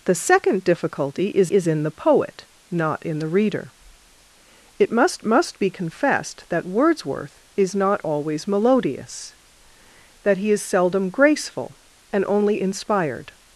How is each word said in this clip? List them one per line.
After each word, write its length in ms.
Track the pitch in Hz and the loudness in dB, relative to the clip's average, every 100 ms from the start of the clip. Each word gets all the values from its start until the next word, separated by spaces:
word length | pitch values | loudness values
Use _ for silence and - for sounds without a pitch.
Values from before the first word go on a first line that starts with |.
The 100 | - | 0
second 480 | 180 - 370 392 202 | -2 2 2 2 0
difficulty 640 | 185 170 160 - 143 151 190 | 2 0 -2 -4 -4 -2 -2
is 220 | - 175 | 0 2
is 220 | 196 170 | 2 2
in 160 | 156 | 0
the 80 | 151 | -2
poet, 560 | - 320 247 - - - _ _ | -2 2 2 0 -10 -20 _ _
not 340 | 175 160 - | -2 -2 -2
in 140 | 165 156 | -6 -6
the 100 | 156 | 0
reader. 440 | 185 214 - - _ - - _ _ _ _ _ _ _ _ | 0 0 -2 -10 _ -20 -20 _ _ _ _ _ _ _ _
It 120 | 202 | 0
must 340 | 226 349 - | 4 0 0
must 360 | 214 240 - - | 0 2 0 -2
be 120 | 190 | -4
confessed 760 | - 165 - 277 147 - - - | -2 -8 -2 0 0 -4 -16 -4
that 180 | 170 180 | -4 -2
Wordsworth 720 | 202 311 320 139 - 147 - _ - | 0 0 0 -4 -8 -8 -16 _ -2
is 180 | 185 | 0
not 260 | 196 196 202 | 2 0 0
always 460 | 160 147 151 151 - | -2 -4 -2 -6 -2
melodious; 880 | 202 233 262 165 117 120 - - - _ _ - - - - - _ | 0 2 2 0 -6 -12 -16 -18 -20 _ _ -20 -20 -20 -20 -20 _
that 160 | 202 190 | 0 0
he 120 | 208 | 2
is 120 | 208 | 0
seldom 480 | - 190 180 190 190 | 2 2 2 0 -2
graceful, 680 | 185 285 294 - - 123 - _ _ _ | 4 4 4 -4 -10 -12 -14 _ _ _
and 120 | 202 - | -2 2
only 340 | 208 208 208 | 2 2 0
inspired. 720 | 190 190 - 208 156 117 - - _ | -2 -4 -2 0 0 -6 -12 -20 _